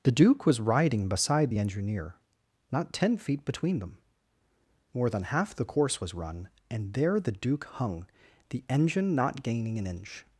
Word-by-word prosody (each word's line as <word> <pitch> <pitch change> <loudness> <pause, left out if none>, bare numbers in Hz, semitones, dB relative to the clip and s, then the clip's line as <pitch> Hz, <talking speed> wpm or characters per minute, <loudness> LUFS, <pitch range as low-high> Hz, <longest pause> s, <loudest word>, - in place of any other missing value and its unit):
The 135 - +6
Duke 215 - +7
was 145 -7 +6
riding 115 -2 +3
beside 145 +9 +3
the 110 -3 -1
engineer, 100 -3 -4 0.5
not - - -2
ten 220 +5 +2
feet 140 -8 -4
between 170 +2 -1
them. 95 0 -12 1.0
More 125 -1 +1
than 105 -4 -3
half 190 - -1
the - - -3
course 145 -4 +1
was 90 -2 -6
run, 85 +2 -10 0.2
and 105 -4 -6
there 160 - +2
the 185 - -1
Duke 125 +9 -2
hung, 95 -9 -6 0.4
the 125 - -6
engine 165 +6 +2
not 135 +1 0
gaining 115 -2 -3
an 100 - -4
inch. 90 +2 -10
120 Hz, 175 wpm, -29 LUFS, 100-150 Hz, 1.0 s, Duke